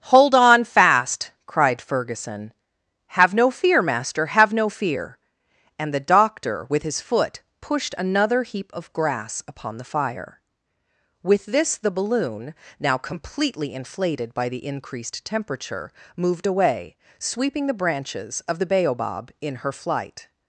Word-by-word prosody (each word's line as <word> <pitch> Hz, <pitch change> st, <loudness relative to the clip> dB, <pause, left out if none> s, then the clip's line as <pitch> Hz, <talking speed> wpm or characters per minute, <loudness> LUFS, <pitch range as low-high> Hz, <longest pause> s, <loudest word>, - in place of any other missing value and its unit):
"Hold 270 Hz, +1 st, +8 dB
on 240 Hz, -2 st, +9 dB
fast!" 125 Hz, -, +4 dB
cried 140 Hz, -6 st, +2 dB
Ferguson. 120 Hz, -4 st, -6 dB, 0.6 s
"Have 180 Hz, +2 st, +7 dB
no 245 Hz, +3 st, +5 dB
fear, 360 Hz, +6 st, +4 dB
master, 135 Hz, +6 st, -2 dB
have 215 Hz, +3 st, +6 dB
no 220 Hz, -1 st, +1 dB
fear!" 195 Hz, -8 st, -5 dB, 0.6 s
And 150 Hz, -1 st, -5 dB
the 140 Hz, 0 st, -4 dB
doctor, 210 Hz, +4 st, +3 dB
with 150 Hz, +1 st, -1 dB
his 155 Hz, -2 st, -4 dB
foot 235 Hz, -, -2 dB, 0.2 s
pushed 295 Hz, -3 st, -3 dB
another 200 Hz, +7 st, +2 dB
heap 215 Hz, -5 st, -9 dB
of 170 Hz, 0 st, -12 dB
grass 130 Hz, -9 st, -3 dB
upon 110 Hz, +1 st, -11 dB
the 125 Hz, +1 st, -14 dB
fire. -, -, -5 dB, 0.8 s
With 200 Hz, +2 st, +2 dB
this 300 Hz, +8 st, +1 dB
the 210 Hz, -1 st, -2 dB
balloon, 180 Hz, -, -3 dB, 0.2 s
now 140 Hz, -3 st, +1 dB
completely 175 Hz, -, -5 dB
inflated 130 Hz, -3 st, -5 dB
by 125 Hz, -1 st, -3 dB
the 125 Hz, +1 st, -9 dB
increased 135 Hz, -4 st, -9 dB
temperature, 220 Hz, -1 st, -7 dB, 0.3 s
moved 180 Hz, +1 st, -1 dB
away, 195 Hz, -1 st, 0 dB, 0.2 s
sweeping 280 Hz, +3 st, -3 dB
the 270 Hz, -7 st, -3 dB
branches 140 Hz, -7 st, -4 dB
of 170 Hz, -1 st, -3 dB
the 190 Hz, -, -1 dB
baobab 130 Hz, -11 st, -2 dB
in 145 Hz, -3 st, -6 dB
her 135 Hz, +3 st, -5 dB
flight. -, -, -7 dB
180 Hz, 140 wpm, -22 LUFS, 130-220 Hz, 0.8 s, on